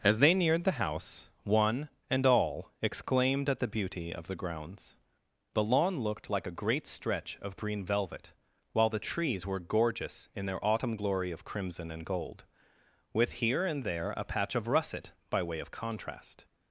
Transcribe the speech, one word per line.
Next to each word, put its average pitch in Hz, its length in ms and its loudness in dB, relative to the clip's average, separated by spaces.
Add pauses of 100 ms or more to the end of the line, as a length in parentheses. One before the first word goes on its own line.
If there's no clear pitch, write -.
As 104 140 6
they 147 160 8
neared 170 300 2
the 156 160 2
house - 500 -2 (140)
one 110 460 2 (200)
and 131 160 2
all 87 460 4 (100)
exclaimed 131 680 0
at 135 100 -2
the 120 80 0
beauty 92 460 -4
of 80 120 -8
the 92 100 -4
grounds. 85 600 -8 (580)
The 107 100 2
lawn 147 360 2
looked 107 300 -4
like 101 180 0
a 87 160 -6
great 120 260 0
stretch - 540 -4
of 101 160 -8
green 104 260 -4
velvet, 101 500 -2 (380)
while 113 180 6
the - 180 -2
trees 117 380 -2
were 95 140 0
gorgeous 107 760 0
in 98 120 -4
their 95 180 -2
autumn 113 320 2
glory 98 380 0
of 80 140 -8
crimson 87 440 -4
and 80 160 -8
gold, 85 400 -4 (680)
with 117 200 2
here 131 320 0
and 147 180 -4
there 90 280 -2
a - 140 -4
patch - 300 -2
of 113 120 0
russet 127 460 -2 (180)
by 101 100 2
way 85 180 -4
of 73 120 -8
contrast. - 760 -8 (260)